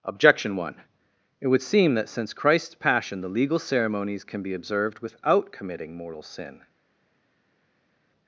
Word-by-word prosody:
Objection 100 - +5
one: 85 -5 -7 0.6
It 135 - -2
would 130 0 +4
seem 175 +2 +4
that 110 -2 -1
since 115 -3 -6
Christ's 165 +3 +2
Passion 105 - 0
the 95 - -7
legal 135 - +1
ceremonies 105 -9 -2
can 105 - -9
be 95 0 -6
observed 105 +4 -3
without 115 - 0
committing 80 +2 -11
mortal 85 -2 -12
sin. - - -14
110 Hz, 140 wpm, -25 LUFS, 95-130 Hz, 0.6 s, Objection